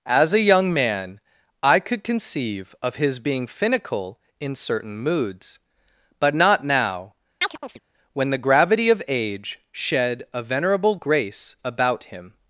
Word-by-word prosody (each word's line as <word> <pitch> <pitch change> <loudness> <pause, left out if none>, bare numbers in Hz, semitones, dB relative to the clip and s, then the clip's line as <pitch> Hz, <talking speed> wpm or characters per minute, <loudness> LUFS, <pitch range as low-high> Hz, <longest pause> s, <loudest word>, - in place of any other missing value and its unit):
As 160 +5 +4
a 215 - +6
young 190 -4 +5
man, 100 - -1 0.4
I 140 +5 +6
could 200 +3 -5
conceive 135 - -3
of 125 0 -4
his 140 -3 -1
being 130 0 -3
finical 200 - -3 0.2
in 140 -2 -6
certain 110 -4 -2
moods, 115 - -4 0.6
but 145 0 +3
not 175 +1 +4
now, 110 -9 0 1.0
when 135 -1 -1
the 135 - 0
gravity 215 - +4
of 230 - +4
age 110 -6 -4
shed 125 -1 -1
a 120 - -5
venerable 190 - +1
grace 150 - -1
about 125 0 -1
him. 90 0 -17
135 Hz, 135 wpm, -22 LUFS, 115-180 Hz, 1.0 s, a